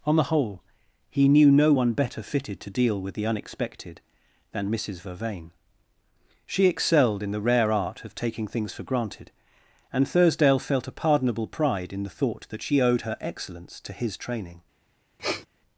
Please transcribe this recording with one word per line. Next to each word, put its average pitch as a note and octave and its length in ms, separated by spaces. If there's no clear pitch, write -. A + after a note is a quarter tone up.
On D3+ 120
the D#3 160
whole, A2+ 320
he C#3 180
knew C#3+ 240
no D3 220
one B2 220
better A#2 280
fitted G#2+ 400
to - 80
deal A2 320
with F#2+ 140
the G#2 100
unexpected - 720
than G2 180
Missus G#2 300
Vervain. F#2 520
She F#3+ 200
excelled B2 560
in G2+ 100
the G#2 100
rare A2+ 300
art G2 320
of A2 120
taking A2+ 320
things G#2+ 260
for G2 100
granted, A2+ 480
and C#3 160
Thursdale D3 520
felt C3 280
a A#2 40
pardonable B2 560
pride G2+ 460
in G2 100
the G2 60
thought A#2 400
that G#2+ 120
she C#3+ 200
owed B2 200
her A2 180
excellence - 640
to - 100
his A2 240
training. F2 460